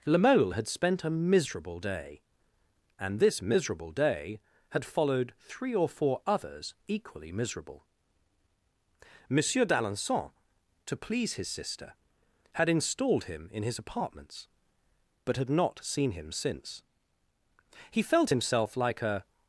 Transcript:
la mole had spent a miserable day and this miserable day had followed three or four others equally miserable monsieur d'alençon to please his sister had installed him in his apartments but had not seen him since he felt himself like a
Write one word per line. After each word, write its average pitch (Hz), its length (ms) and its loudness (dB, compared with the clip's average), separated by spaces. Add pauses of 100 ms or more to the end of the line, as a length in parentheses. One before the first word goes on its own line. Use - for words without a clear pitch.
la 156 120 6
mole 180 360 6
had 110 140 -2
spent 185 360 0
a 160 80 0
miserable 160 680 2
day 82 420 -6 (800)
and 101 200 -2
this 107 200 4
miserable 90 520 0
day 104 480 -2 (300)
had 143 140 -2
followed 135 560 0
three - 360 -8
or 175 120 4
four 139 380 0
others 76 480 -4 (140)
equally 82 440 -6
miserable 85 540 -6 (1400)
monsieur 156 340 2
d'alençon 127 680 0 (560)
to - 80 -4
please 233 380 -4
his 92 140 -6
sister - 460 -10 (600)
had 165 140 2
installed 165 580 2
him 80 260 -10
in 107 100 -4
his 104 160 -2
apartments - 720 -8 (760)
but 123 140 0
had 127 140 -2
not 156 320 2
seen 139 280 0
him 80 200 -10
since - 500 -6 (1120)
he 220 100 2
felt 320 300 4
himself 117 480 0
like 123 240 0
a 104 240 -2 (220)